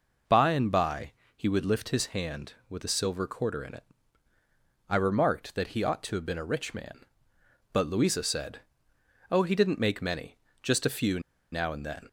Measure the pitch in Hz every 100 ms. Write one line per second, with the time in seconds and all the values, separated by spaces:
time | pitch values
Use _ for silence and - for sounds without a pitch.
0 | _ _ _ 110 151 156 113 95 80 76
1 | - _ _ _ 104 98 92 110 - 123
2 | - 101 82 73 73 - _ 92 - -
3 | 98 90 92 - 120 80 - - _ _
4 | _ _ _ _ _ _ _ _ - 101
5 | 98 104 156 82 - - 92 113 104 -
6 | - 98 85 85 80 135 - - - -
7 | - _ _ _ _ _ _ 95 78 98
8 | 170 87 - 80 69 - _ _ _ _
9 | _ _ _ 180 180 196 190 - 107 101
10 | 92 87 - _ _ _ - 123 139 -
11 | 107 90 - _ _ 85 82 76 73 76
12 | -